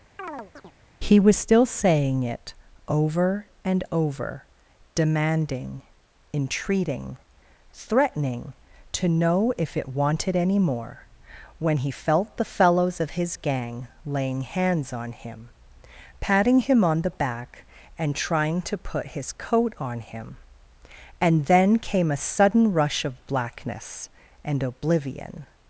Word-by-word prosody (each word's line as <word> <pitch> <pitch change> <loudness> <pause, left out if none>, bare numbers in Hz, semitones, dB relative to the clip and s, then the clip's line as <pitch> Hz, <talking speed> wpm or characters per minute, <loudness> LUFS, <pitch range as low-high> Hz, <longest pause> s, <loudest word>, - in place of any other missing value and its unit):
He 205 0 +7
was 205 0 +7
still 225 +5 +5
saying 145 - +1
it, 120 - -7 0.3
over 175 +7 0 0.2
and 185 -1 0
over, 155 -4 -3 0.5
demanding, 155 - -1 0.5
entreating, 145 - -3 0.6
threatening, 150 - -1 0.4
to 180 - 0
know 170 +7 +2
if 165 -3 -3
it 135 0 -7
wanted 150 +6 0
any 185 +3 +2
more, 120 -10 -2 0.5
when 155 -2 +1
he 135 +2 -3
felt 165 - -1
the 230 - -1
fellows 180 -3 +3
of 165 +1 -4
his 175 -1 -3
gang 125 -4 -4 0.2
laying 135 -3 -3
hands 165 -1 -2
on 120 -1 -7
him, 115 0 -15 0.7
patting 200 +6 +4
him 260 -2 +5
on 165 -2 +2
the 185 - -1
back 125 -7 -6 0.3
and 150 -3 -2
trying 160 +2 0
to 200 +4 -5
put - - -7
his 140 -5 -8
coat 230 -1 0
on 120 -4 -6
him. 115 +1 -13 0.8
And 165 -4 +4
then 185 +7 +6
came 185 -7 0
a 145 0 -2
sudden 210 +2 +4
rush 150 -4 +1
of 130 -4 -8
blackness 125 -3 -6 0.3
and 140 -2 -3
oblivion. 145 +3 -3
155 Hz, 125 wpm, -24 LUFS, 135-185 Hz, 0.8 s, He